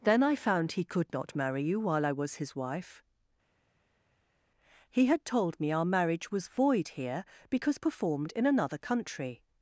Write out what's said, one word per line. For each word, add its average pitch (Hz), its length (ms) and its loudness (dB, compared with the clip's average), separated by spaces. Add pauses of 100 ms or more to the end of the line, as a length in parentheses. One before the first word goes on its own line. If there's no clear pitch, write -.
Then 233 200 4
I 294 120 4
found 180 360 0
he 180 120 -4
could - 300 -2
not - 220 -8
marry 135 280 -2
you 180 160 0
while 160 260 0
I 147 60 0
was 143 240 -2
his - 200 -8
wife; 139 480 -8 (1900)
he 254 160 4
had 302 180 2
told 202 360 0
me 151 100 0
our 160 140 2
marriage 175 480 2
was 196 160 -4
void 254 400 2
here 135 360 -6 (260)
because 196 280 0
performed 156 560 -2
in 233 140 0
another 202 320 2
country. 147 640 -4 (180)